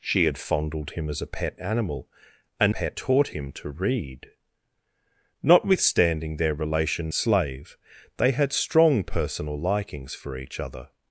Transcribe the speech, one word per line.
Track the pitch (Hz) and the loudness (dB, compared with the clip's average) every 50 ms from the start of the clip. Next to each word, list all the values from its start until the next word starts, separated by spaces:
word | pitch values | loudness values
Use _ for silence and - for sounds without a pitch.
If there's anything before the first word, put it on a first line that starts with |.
She | - - - 95 85 | -6 0 2 2 2
had | 78 71 | 2 2
fondled | - - - 80 76 78 78 78 78 73 - | -2 -2 -2 0 0 0 -2 -4 -4 -6 -6
him | - 87 78 76 | -6 -4 -4 -4
as | 73 - | -4 -4
a | 78 | -6
pet | - - - 87 78 - - | -6 -4 -4 -4 -4 -4 -6
animal, | 85 95 110 117 110 85 73 65 - _ _ _ - - _ _ _ _ _ _ | -4 -2 -2 0 0 -2 -4 -6 -8 _ _ _ -20 -20 _ _ _ _ _ _
and | 104 | 2
pet | 101 98 - 87 76 | 2 2 0 -2 -4
taught | - - - - 131 139 143 - | -4 -6 0 2 2 2 2 0
him | - 78 71 69 | -2 -6 -6 -6
to | - - - 76 | -8 -8 -10 -10
read. | 71 76 92 110 135 117 78 67 65 64 - - _ _ _ _ _ _ _ _ _ _ _ _ _ _ _ _ _ _ _ _ _ _ | -6 -2 -2 0 0 -2 -4 -6 -10 -14 -18 -20 _ _ _ _ _ _ _ _ _ _ _ _ _ _ _ _ _ _ _ _ _ _
Notwithstanding | - 123 175 175 - 98 95 - - - - 107 90 85 82 78 80 78 78 | 6 6 6 6 8 4 2 2 2 0 4 4 4 4 4 0 -2 -4 -2
their | 76 82 78 76 | 0 0 0 0
relation | 73 78 78 78 80 80 78 - - 80 80 | 0 -2 0 0 0 0 0 -2 -4 -4 -4
slave, | - - - 110 107 95 80 69 65 65 - - - _ _ _ - - - _ _ | -4 -2 0 2 2 2 2 0 -6 -10 -12 -16 -20 _ _ _ -20 -20 -20 _ _
they | - - 131 | 0 0 0
had | 120 131 147 139 | 2 2 0 0
strong | - - - - - 160 165 160 143 110 | 0 -4 -4 2 4 4 6 6 4 2
personal | 90 - - 82 76 71 - - 78 76 73 73 | 0 0 0 0 0 0 -4 -6 -6 -4 -4 -2
likings | 80 90 101 104 98 - - 69 67 65 - | 0 0 0 0 -2 -6 -10 -10 -10 -10 -14
for | - - 71 65 65 | -10 -8 -8 -8 -8
each | 65 - - - | -8 -8 -8 -8
other. | 73 64 65 64 62 - _ _ _ _ | -8 -6 -8 -10 -14 -14 _ _ _ _